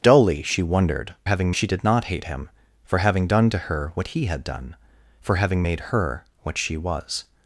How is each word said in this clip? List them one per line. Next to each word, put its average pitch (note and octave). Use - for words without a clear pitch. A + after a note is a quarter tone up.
Dully A2+
she -
wondered E2+
having F#2
she F2+
did F#2+
not A2+
hate E2
him C2+
for F#2
having F#2+
done A2
to G#2
her D#2
what F#2+
he D#3+
had D2+
done, C2
for G2+
having F#2
made E2+
her D#2+
what D#2
she -
was. D#2+